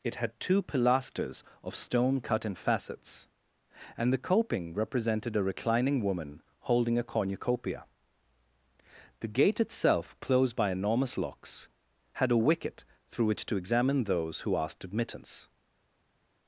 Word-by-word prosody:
It 120 -1 -3
had 115 -1 -4
two 195 +2 +3
pilasters 130 -4 +1 0.2
of - - -7
stone 125 +2 +2
cut 110 -2 -1
in 105 -3 -3
facets, - - -1 0.7
and 120 +2 +1
the 130 - +3
coping 155 - 0
represented 110 +1 -1
a 105 - +3
reclining 120 +7 +1
woman 85 -8 -3 0.2
holding 120 -1 +2
a 120 - +1
cornucopia. 115 +3 -2 1.3
The - - -4
gate 140 - +3
itself, 90 - +2
closed 130 -2 +2
by 105 -5 +2
enormous 110 +8 0
locks, - - -5 0.4
had 130 -1 +1
a 115 -2 +5
wicket 160 +6 +1 0.3
through 115 - 0
which 110 - 0
to 105 - -1
examine 120 +7 +2
those 80 -5 -1
who - - 0
asked 80 - -3
admittance. 110 +5 -4
120 Hz, 135 wpm, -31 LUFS, 105-130 Hz, 1.3 s, a